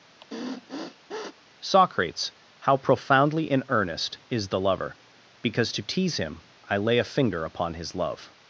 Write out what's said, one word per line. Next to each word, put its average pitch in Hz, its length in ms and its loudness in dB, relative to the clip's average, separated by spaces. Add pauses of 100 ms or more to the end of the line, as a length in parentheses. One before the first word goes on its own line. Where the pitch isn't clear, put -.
(1600)
SOCRATES: - 680 2 (300)
How 139 160 4
profoundly 143 760 4
in 131 160 2
earnest 98 520 -2 (100)
is 104 200 -4
the 101 100 0
lover, 90 360 0 (460)
because 117 300 0
to - 100 -6
tease 185 360 -2
him 80 240 -6 (280)
I 101 80 2
lay 117 220 4
a 113 40 2
finger 95 420 0
upon 82 320 -4
his 82 180 -10
love! 78 400 -4 (160)